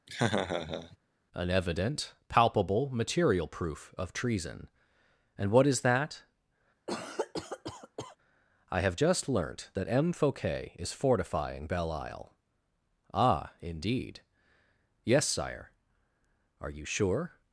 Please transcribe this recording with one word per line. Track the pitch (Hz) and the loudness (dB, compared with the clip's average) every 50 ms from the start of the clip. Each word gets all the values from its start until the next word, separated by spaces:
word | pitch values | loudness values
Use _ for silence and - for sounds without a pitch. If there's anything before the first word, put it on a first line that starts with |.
| _ - - - 123 107 104 98 95 90 90 85 82 78 80 85 85 85 - _ _ _ _ _ _ _ | _ -14 0 2 2 2 2 0 0 0 -2 -4 -4 -4 -8 -8 -10 -14 -20 _ _ _ _ _ _ _
"An | _ - 87 87 | _ -4 -2 2
evident, | 90 95 90 87 82 82 92 120 151 143 - - - _ _ | 2 2 0 0 0 0 0 -2 -2 -4 -8 -10 -12 _ _
palpable, | _ - 120 120 113 - 117 95 85 98 113 143 139 | _ 4 4 4 6 4 2 2 2 2 0 0 0
material | 127 113 113 - - 170 175 143 98 90 78 | -2 -2 -2 0 0 2 4 4 4 2 0
proof | 76 - - 90 80 71 - - - - | -2 -4 -6 -4 -4 -4 -8 -14 -14 -8
of | - 90 - | -8 -8 -6
treason." | - - - 123 113 95 80 69 55 50 - - _ _ _ _ _ _ _ _ _ _ _ _ _ - | -6 -4 -2 0 0 0 -2 -6 -10 -12 -14 -16 _ _ _ _ _ _ _ _ _ _ _ _ _ -4
"And | 98 101 | 0 6
what | 107 127 135 | 6 8 8
is | 143 127 - | 8 4 4
that?" | - 127 123 131 147 - - - - _ _ _ _ _ _ _ _ _ _ _ _ - - - - - - - - - _ - - - - - _ - - - - _ _ - - - - _ _ _ _ _ _ _ _ _ _ _ | 4 4 4 4 0 -4 -8 -18 -18 _ _ _ _ _ _ _ _ _ _ _ _ -8 -8 -8 -8 -10 -6 -6 -6 -6 _ -12 -10 -10 -14 -12 _ -14 -14 -14 -20 _ _ -14 -14 -14 -16 _ _ _ _ _ _ _ _ _ _ _
"I | - 90 | -2 2
have | 92 95 87 | 2 0 2
just | - 143 170 180 - - - | 2 2 2 2 0 0 0
learnt | 127 98 78 65 - - - - _ | 0 0 0 -2 -6 -12 -16 -8 _
that | 95 95 | -6 -2
M. | - 113 131 156 175 | 2 2 2 2 2
Fouquet | 165 - 156 143 123 - - 95 73 65 65 - - - | 0 2 0 0 0 0 -4 -2 -2 -2 -6 -10 -10 -10
is | - - | -10 -8
fortifying | - - - 135 123 98 87 - - 80 73 65 67 69 76 | -6 -2 2 2 2 2 2 -2 -2 -2 -2 -2 -6 -8 -6
Belle | 78 90 87 85 82 | -4 -2 -2 -2 -2
Isle." | 80 73 64 62 57 - - - _ _ _ _ _ _ _ _ _ _ _ _ _ _ _ _ - | -4 -6 -6 -8 -10 -12 -14 -18 _ _ _ _ _ _ _ _ _ _ _ _ _ _ _ _ 0
"Ah, | 95 120 127 95 71 - - - _ | 2 4 4 4 2 -2 -10 -16 _
indeed!" | - 85 85 80 - 101 127 120 67 52 - - _ _ _ _ _ _ _ _ _ _ _ _ _ _ _ _ _ | -10 -10 -8 -4 -2 -2 -2 -2 -4 -8 -14 -18 _ _ _ _ _ _ _ _ _ _ _ _ _ _ _ _ _
"Yes, | 104 120 143 - | 4 4 4 4
sire." | - - - 71 64 60 - - - _ _ _ _ _ _ _ _ _ _ _ _ _ _ _ _ _ _ | 2 -2 -2 -4 -6 -8 -10 -14 -18 _ _ _ _ _ _ _ _ _ _ _ _ _ _ _ _ _ _
"Are | - 76 | -10 -8
you | 71 76 76 | -8 -8 -8
sure?" | - - - 107 92 95 135 180 170 - _ _ _ | -6 0 2 2 2 2 0 -4 -6 -12 _ _ _